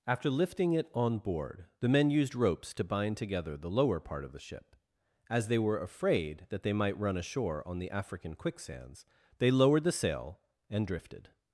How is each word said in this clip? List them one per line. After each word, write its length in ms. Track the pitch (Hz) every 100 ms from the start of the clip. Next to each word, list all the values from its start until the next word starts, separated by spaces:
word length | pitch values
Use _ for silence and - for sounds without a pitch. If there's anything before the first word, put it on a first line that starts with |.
| -
After 240 | 123 151
lifting 400 | 135 180 - 175
it 180 | 165 -
on 260 | 117 120 113
board, 460 | 101 82 67 - 87 _
the 100 | 120
men 200 | 143 147
used 240 | 147 135
ropes 400 | 123 110 82 -
to 100 | -
bind 340 | 92 101 104 107
together 380 | 107 92 80
the 140 | 73 85
lower 300 | 104 139 85
part 260 | - 73
of 80 | 67
the 80 | 69
ship. 360 | - - _ _ _ _ _ _ _
As 180 | 117 107
they 100 | 117
were 240 | 107 104
afraid 640 | 87 - 196 127 78 76 -
that 120 | 101
they 100 | 107
might 260 | 104 101 98
run 200 | 104 92
ashore 500 | 87 139 104 76 90
on 120 | 90
the 100 | 90
African 440 | 101 - 92 82
quicksands, 680 | 80 170 - - 64 62 67 _ _ _ _
they 140 | 123
lowered 320 | 131 135 156
the 80 | 165
sail 480 | - 95 69 65 - _ _ _
and 180 | 104 101
drifted. 420 | 85 - - - _ _